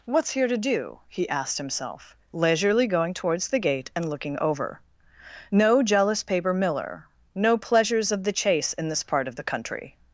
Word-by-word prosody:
'What's 310 +6 +1
here 260 -1 +1
to 245 0 0
do?' 240 +3 -2
he 180 - -4
asked 135 0 -2
himself 135 -2 -7 0.2
leisurely 185 +9 +3
going 175 -3 0
towards 175 -1 -2
the 265 - +1
gate 135 - -2
and 170 -2 -3
looking 145 -1 -6
over. 150 -3 -2 0.7
'No 215 +6 +6
jealous 210 -2 +3
paper 185 -2 0
miller? 185 -5 -3 0.3
No 225 +4 +4
pleasures 225 -1 +2
of 200 -3 -1
the 205 - 0
chase 195 -6 +1
in 160 -1 -5
this 155 -1 -1
part 135 -3 -1
of 125 - -9
the - - -10
country? - - -7
190 Hz, 180 wpm, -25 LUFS, 160-220 Hz, 0.7 s, No